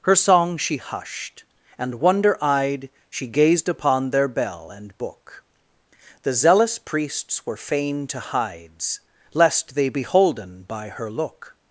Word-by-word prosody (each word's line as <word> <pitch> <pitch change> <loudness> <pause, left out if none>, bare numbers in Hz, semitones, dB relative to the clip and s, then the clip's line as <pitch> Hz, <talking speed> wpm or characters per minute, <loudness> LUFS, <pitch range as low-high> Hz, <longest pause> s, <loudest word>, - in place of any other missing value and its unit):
Her 195 - +6
song 175 -2 +5
she 150 -1 -1
hushed 120 - -10 0.3
and, 125 0 -5
wonder 190 - +3
eyed, 140 -1 0 0.2
She 130 - -6
gazed 155 +7 +3
upon 135 -6 0
their 140 0 +2
bell 85 -8 -5
and 100 -1 -17
book; - - -11 0.8
The 135 - -1
zealous 195 - +5
priests 155 -8 -4
were - - -5
fain 145 -1 -3
to - - -5
hides 80 -1 -4 0.3
Lest 165 -3 +3
they 140 -2 +1
be 135 -1 -4
holden 110 - +1
by 105 +2 -9
her 110 +2 -8
look. - - -8
140 Hz, 145 wpm, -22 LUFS, 115-170 Hz, 0.8 s, Her